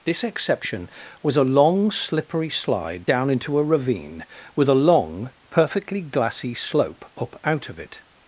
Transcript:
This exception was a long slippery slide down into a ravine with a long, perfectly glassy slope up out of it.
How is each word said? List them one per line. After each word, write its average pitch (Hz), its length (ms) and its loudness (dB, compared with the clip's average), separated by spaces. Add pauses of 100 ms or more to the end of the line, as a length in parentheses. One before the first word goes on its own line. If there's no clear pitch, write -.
This 165 200 -2
exception 127 640 -4 (320)
was 139 160 2
a 143 60 6
long 160 480 4
slippery 160 580 -4
slide 90 560 -4
down 135 260 2
into 139 300 0
a 151 60 2
ravine 113 600 -2 (300)
with 143 140 4
a 139 60 6
long, 127 560 2 (180)
perfectly 190 520 0
glassy 123 540 -4
slope 104 500 -2 (120)
up - 260 -8
out 151 260 -2
of 80 120 -14
it. - 220 -16 (240)